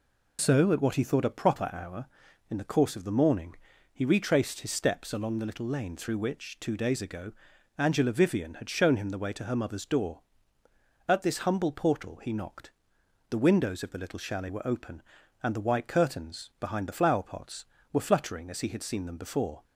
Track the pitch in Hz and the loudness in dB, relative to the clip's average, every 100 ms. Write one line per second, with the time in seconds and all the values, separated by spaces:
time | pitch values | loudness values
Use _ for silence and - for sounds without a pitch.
0 | _ _ _ - - 135 190 143 139 - | _ _ _ -2 4 6 6 4 2 2
1 | - 135 117 - 185 - - 90 87 92 | 2 2 2 2 0 2 -4 -6 -10 -10
2 | 135 _ - _ _ 104 95 - 135 - | -12 _ -20 _ _ -8 0 2 2 0
3 | 95 107 156 104 85 - _ _ _ - | -2 4 4 4 -2 -16 _ _ _ -4
4 | 131 196 - 147 120 - - - 127 - | 2 2 4 2 2 -6 -8 -2 0 -2
5 | - 110 110 113 110 - 120 143 98 85 | -6 -4 -2 -2 -4 -4 -4 -4 -6 -8
6 | - 107 113 151 - - - 104 117 135 | -4 -2 -2 -6 -14 -8 -6 -2 0 0
7 | 98 87 87 - - _ _ - 151 147 | -4 -8 -12 -14 -20 _ _ 0 2 4
8 | 123 113 180 107 80 85 - - 175 120 | 2 4 2 2 -4 -10 -8 4 4 4
9 | 101 98 101 107 113 123 107 101 - 147 | 0 -4 -4 -6 -4 -2 -2 -6 0 0
10 | 90 78 _ _ _ _ _ _ _ _ | 0 -8 _ _ _ _ _ _ _ _
11 | - 190 180 - 185 185 170 - 165 143 | 0 2 2 0 0 2 0 2 2 2
12 | 92 82 - 110 90 - - _ _ _ | -4 -10 -4 -4 -6 -12 -20 _ _ _
13 | _ _ _ 113 143 196 120 92 92 90 | _ _ _ 4 6 6 2 -4 -8 -8
14 | 92 98 - 98 92 101 - 120 - 82 | -8 -8 -6 -4 -4 -4 -2 -4 -6 -16
15 | _ - _ _ 123 107 107 120 - 170 | _ -20 _ _ -2 0 2 0 2 2
16 | 160 - 82 - - _ 101 110 95 - | 2 0 -10 -12 -16 _ -4 -4 -4 2
17 | 170 113 - 92 - - - _ _ 143 | 2 2 -2 -12 -12 -16 -16 _ _ -2
18 | - 190 - 82 87 90 117 113 - 110 | 2 2 2 -10 -8 -6 -4 -4 -4 -4
19 | 87 85 - 147 95 76 _ | -4 -8 -4 -2 -2 -6 _